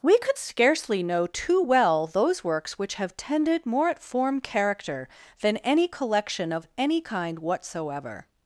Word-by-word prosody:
We 375 +10 +8
could - - -1
scarcely 240 - +2
know 175 0 0
too 355 - +1
well 245 - +4
those 195 - +1
works 155 -1 -3
which 200 0 -4
have 190 -3 -5
tended 310 +2 0
more 275 +8 +2
at 325 - -5
form 265 +2 -1
character 200 - -2 0.3
than 210 0 +2
any 310 +10 +3
collection 210 - -2
of 165 0 -5
any 300 +6 +2
kind 170 - -5
whatsoever. 160 -3 -6
210 Hz, 155 wpm, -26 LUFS, 170-290 Hz, 0.3 s, We